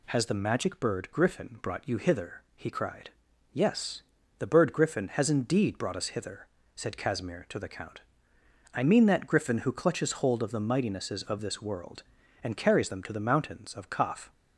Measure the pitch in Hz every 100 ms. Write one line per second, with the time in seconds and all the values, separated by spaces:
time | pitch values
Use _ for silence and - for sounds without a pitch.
0 | - 123 - 104 104 120 185 - 117 95
1 | 95 - 180 - 147 110 98 90 - 113
2 | 180 135 87 - _ _ 117 - 98 -
3 | - _ _ _ _ 131 196 - - -
4 | _ _ _ _ 104 156 147 - 156 113
5 | 98 - 143 147 117 180 170 - 101 92
6 | - 120 95 98 - _ _ - 117 -
7 | - 95 92 87 - 107 92 - 82 -
8 | _ _ _ _ _ _ _ - 135 233
9 | 214 185 - 156 - 113 131 - 180 -
10 | 143 - 135 117 110 110 107 131 120 95
11 | - 98 - 104 104 - 104 92 - -
12 | - _ _ _ 120 107 208 196 104 95
13 | - 104 107 147 - 95 104 98 - -
14 | 101 - - _ _